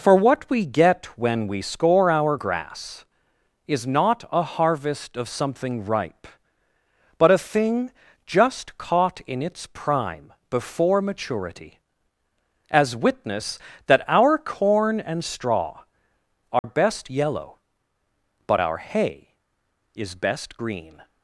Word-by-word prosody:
For 195 Hz, -1 st, +8 dB
what 240 Hz, +10 st, +4 dB
we 240 Hz, -7 st, +1 dB
get 175 Hz, +5 st, +3 dB
when 115 Hz, -1 st, -1 dB
we 100 Hz, -1 st, -5 dB
score 175 Hz, -, +4 dB
our 150 Hz, -2 st, +2 dB
grass 145 Hz, -, -6 dB, 0.6 s
is 140 Hz, -5 st, -2 dB
not 200 Hz, -, +2 dB
a 170 Hz, +2 st, +2 dB
harvest 155 Hz, -6 st, -2 dB
of 120 Hz, -1 st, -5 dB
something 125 Hz, -2 st, -5 dB
ripe, 105 Hz, -6 st, -4 dB, 0.9 s
but 165 Hz, +3 st, +8 dB
a 190 Hz, -, +3 dB
thing 230 Hz, +4 st, -1 dB, 0.3 s
just 255 Hz, +3 st, +2 dB
caught 180 Hz, +1 st, 0 dB
in 130 Hz, +1 st, -6 dB
its 175 Hz, +2 st, -8 dB
prime 115 Hz, -, -4 dB, 0.2 s
before 170 Hz, -, +1 dB
maturity: 105 Hz, -, -7 dB, 0.9 s
as 145 Hz, -5 st, +4 dB
witness 260 Hz, -, -2 dB, 0.3 s
that -, -, +6 dB
our 315 Hz, +2 st, +6 dB
corn 215 Hz, -4 st, +1 dB
and 165 Hz, -2 st, -6 dB
straw -, -, -3 dB, 0.7 s
are 120 Hz, -2 st, -2 dB
best 205 Hz, -9 st, +1 dB
yellow, 145 Hz, +2 st, -4 dB, 0.9 s
but -, -, +3 dB
our -, -, -1 dB
hay -, -, -4 dB, 0.7 s
is 105 Hz, -5 st, -8 dB
best 90 Hz, -, -5 dB
green. 90 Hz, -10 st, -9 dB
150 Hz, 120 wpm, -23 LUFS, 120-195 Hz, 0.9 s, For